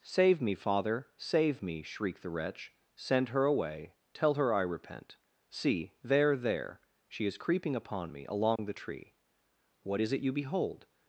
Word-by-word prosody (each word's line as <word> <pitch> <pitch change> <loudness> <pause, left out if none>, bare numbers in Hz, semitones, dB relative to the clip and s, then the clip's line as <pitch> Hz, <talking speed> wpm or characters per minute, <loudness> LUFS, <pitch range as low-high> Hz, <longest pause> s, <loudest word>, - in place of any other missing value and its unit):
"Save 185 -3 +5
me, 105 -5 +1
father 110 +6 0
save 155 -5 +2
me!" 80 -5 -5
shrieked 95 +4 -5
the 90 - -6
wretch. 80 -1 -6 0.2
"Send 130 -1 +1
her 135 +2 +3
away! 75 - -1 0.2
Tell 150 -1 +4
her 140 -4 +2
I 100 - +3
repent. 90 -3 -6 0.3
See, 80 - -1
there 140 +3 +5
there! 125 -3 -3 0.3
she 105 - -3
is 100 - -3
creeping 170 -5 0
upon 95 -7 -5
me, 70 -1 -12
along 110 +3 +1
the 100 - -5
tree!" - - -11 0.7
"What 100 +2 -1
is 110 +4 +1
it - - 0
you 135 -1 +1
behold 145 -1 -2
115 Hz, 170 wpm, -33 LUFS, 95-140 Hz, 0.7 s, Save